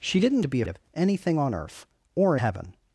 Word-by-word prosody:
She 185 - +2
didn't 245 +2 +3
to 175 - -1
be 130 -3 0
of - - -9 0.2
anything 180 -1 +1
on 140 -5 0
earth 80 -3 -10 0.3
or 185 -3 +4
Heaven. 100 -6 -3
155 Hz, 205 wpm, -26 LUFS, 115-190 Hz, 0.3 s, or